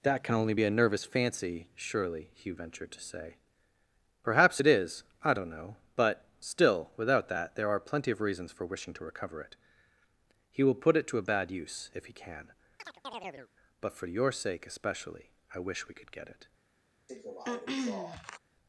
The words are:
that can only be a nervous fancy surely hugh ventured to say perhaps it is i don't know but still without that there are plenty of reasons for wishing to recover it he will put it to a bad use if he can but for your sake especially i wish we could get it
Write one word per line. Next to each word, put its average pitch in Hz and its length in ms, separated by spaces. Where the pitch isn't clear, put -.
that 139 200
can 120 100
only 110 220
be 107 100
a 104 80
nervous 107 320
fancy 92 720
surely 85 580
hugh 90 220
ventured 85 400
to - 80
say 82 380
perhaps 147 380
it 139 80
is 101 380
i 139 140
don't 87 160
know 80 260
but 110 320
still 101 580
without 117 300
that 85 260
there 107 160
are 101 100
plenty 147 300
of 110 100
reasons 92 320
for - 140
wishing - 300
to - 80
recover 80 360
it - 160
he 135 140
will 131 120
put 160 220
it 147 100
to 120 120
a 92 80
bad 95 240
use - 420
if - 120
he 85 80
can - 400
but 98 140
for - 140
your 120 240
sake 92 340
especially - 680
i 92 60
wish 92 260
we - 80
could - 160
get - 180
it - 200